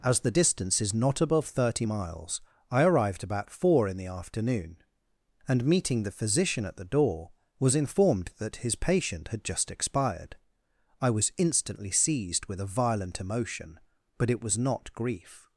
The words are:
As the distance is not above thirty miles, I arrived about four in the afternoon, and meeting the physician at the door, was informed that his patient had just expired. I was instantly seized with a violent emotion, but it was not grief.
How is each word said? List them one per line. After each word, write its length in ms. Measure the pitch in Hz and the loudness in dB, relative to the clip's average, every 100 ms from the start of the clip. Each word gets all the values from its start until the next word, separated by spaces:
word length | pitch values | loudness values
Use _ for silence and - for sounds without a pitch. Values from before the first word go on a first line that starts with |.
As 180 | 127 123 | 2 2
the 160 | 127 131 | 4 4
distance 440 | 170 - 185 - | 2 2 -2 0
is 140 | 104 | 0
not 260 | 110 131 135 | 2 2 2
above 260 | 151 160 - | 2 2 2
thirty 400 | - 120 - | 0 0 2
miles, 560 | 113 107 87 82 85 - - _ _ | -2 -2 -4 -8 -10 -10 -10 _ _
I 140 | 123 | 4
arrived 400 | 175 160 104 95 | 6 6 2 -2
about 260 | 95 101 - | -4 -4 -6
four 380 | - 180 151 101 | 0 4 4 4
in 100 | 95 | -2
the 80 | 92 | -8
afternoon, 800 | 92 - 110 113 120 82 82 _ _ _ _ _ _ - | -10 -8 -4 -2 -2 -4 -16 _ _ _ _ _ _ 0
and 180 | 127 127 | 0 4
meeting 380 | 185 - 120 | 2 2 -2
the 140 | 101 - | -2 -4
physician 480 | 110 147 185 - 95 | -2 0 0 -2 -6
at 100 | - | -8
the 160 | 90 | -2
door, 400 | 143 139 80 82 _ _ _ | 2 2 0 -10 _ _ _
was 160 | 131 | 2
informed 560 | 143 139 - 196 101 85 _ | 2 0 4 4 4 -2 _
that 200 | 107 - | -10 -6
his 180 | 120 - | -6 -2
patient 540 | - 185 - 85 80 | 2 2 0 -8 -8
had 140 | 110 | -6
just 280 | - 87 - | -4 -4 -6
expired. 640 | 85 - 139 131 82 - - _ _ _ _ _ _ | -6 -2 0 0 -2 -12 -20 _ _ _ _ _ _
I 80 | 127 | 0
was 220 | 107 - - | 2 0 0
instantly 520 | 170 - - - 101 | 2 2 -2 -10 -4
seized 560 | - - 147 92 85 - | 0 2 0 -2 -6 -4
with 140 | 95 | -6
a 120 | 98 | -4
violent 480 | 95 120 110 92 - | 0 0 0 -2 -6
emotion, 600 | 95 117 113 - 82 80 _ _ _ _ | -4 -4 -4 -8 -12 -18 _ _ _ _
but 100 | 120 | 0
it 140 | 120 | 0
was 120 | 113 101 | -2 0
not 380 | 131 117 - | 0 -2 -6
grief. 520 | - 117 98 - - _ | -6 -4 -4 -10 -20 _